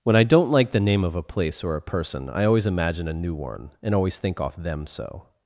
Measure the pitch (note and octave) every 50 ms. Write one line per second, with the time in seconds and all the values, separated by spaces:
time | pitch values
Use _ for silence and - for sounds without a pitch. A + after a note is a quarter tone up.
0 | _ A#2+ A2 A2+ A#2 A2+ D#3 E3 F3 A#2+ D3 C3+ B2+ - - G#2+ G2+ G#2 G2+ G2+
1 | F#2 F2 D#2+ F2+ - - - G#2 F2 D#2 D2+ - - F2 D#2 D2+ - - - F2
2 | E2 - - C2+ C2+ C2 A#1+ F#2 G#2 G#2+ A2+ A2+ G2+ G#2+ F2+ F2+ E2 E2+ E2 E2+
3 | E2 D#2+ D#2+ E2 E2+ F2 E2 D2+ C#2+ B1 G#1 G1+ A#1 C#2+ _ _ - G#2+ G#2 G2
4 | F#2 F#2+ - - - F#2+ F2 - D#2 C2+ - F2 E2+ E2+ D#2 D2+ D2+ - - -
5 | - - - - - _ _ _ _